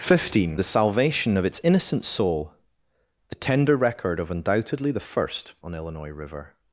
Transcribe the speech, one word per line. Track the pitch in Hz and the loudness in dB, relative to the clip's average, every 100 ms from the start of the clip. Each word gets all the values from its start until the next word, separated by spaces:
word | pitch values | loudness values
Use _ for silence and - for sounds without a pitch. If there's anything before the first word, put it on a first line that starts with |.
Fifteen | - 180 - 113 87 80 | 4 2 4 0 0 2
the | |
salvation | 95 117 107 104 143 147 117 98 | 2 4 4 2 0 0 0 2
of | |
its | 90 - | 2 0
innocent | 165 185 - 143 - | 2 4 2 0 0
soul," | - 95 80 76 _ _ _ _ _ _ _ _ | 0 0 0 -6 _ _ _ _ _ _ _ _
the | - | -4
tender | - 135 143 139 | 0 2 4 4
record | 123 - 95 85 | 2 0 -4 -2
of | 82 | -4
undoubtedly | 87 82 104 110 120 143 | -4 0 0 0 -4 -4
the | 117 | -4
first | - - 85 - - - | -4 -4 -4 -6 -10 -14
on | 85 | -12
Illinois | 82 82 78 76 | -10 -10 -10 -12
river. | 76 73 76 71 _ _ | -12 -12 -12 -14 _ _